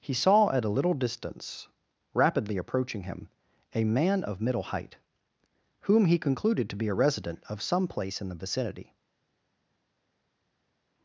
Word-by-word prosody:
He 135 - -5
saw 195 - +6
at 130 -4 +1
a - - 0
little 175 +13 +2
distance, 125 -3 -6 0.5
rapidly 105 -1 +2
approaching 120 +2 -3
him, 90 - -10 0.5
a 115 - +2
man 160 - +2
of 105 -5 -6
middle 120 +1 0
height - - -7 0.9
whom 210 +1 +6
he 170 0 +4
concluded 140 - 0
to - - -7
be 110 +2 -2
a 105 - 0
resident 95 - 0
of 105 0 -7
some 180 - +1
place 95 - -5
in 95 - -6
the 90 - -8
vicinity. 100 +4 -5
125 Hz, 145 wpm, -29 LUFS, 105-170 Hz, 0.9 s, saw